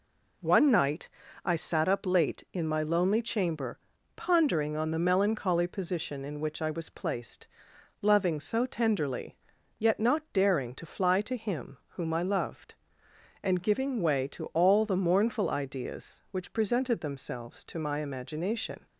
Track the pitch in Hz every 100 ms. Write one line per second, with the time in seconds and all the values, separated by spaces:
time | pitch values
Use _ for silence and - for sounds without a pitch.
0 | _ _ _ _ 160 190 294 208 139 151
1 | - - - - - 170 - 160 165 202
2 | 185 180 143 - - 185 160 156 156 165
3 | 185 214 226 214 175 156 127 - _ _
4 | _ - - 349 302 160 151 151 160 160
5 | 180 185 208 220 196 175 175 - 170 175
6 | - 139 139 147 151 - 160 156 - -
7 | 170 123 120 - - _ - - _ _
8 | 202 208 180 151 - 226 254 - 226 208
9 | 143 120 - - _ _ _ _ 220 -
10 | 226 226 _ 190 196 165 123 - 165 -
11 | 180 190 - 254 - 156 - - _ -
12 | 160 165 180 196 123 127 - - _ _
13 | _ - - _ 190 180 196 208 277 247
14 | 165 139 135 - - 160 185 202 214 190
15 | 175 185 226 - 180 143 139 135 113 71
16 | - - _ 185 - - 208 240 262 220
17 | 147 139 - 127 120 - - 165 156 147
18 | 147 131 123 156 180 220 - - _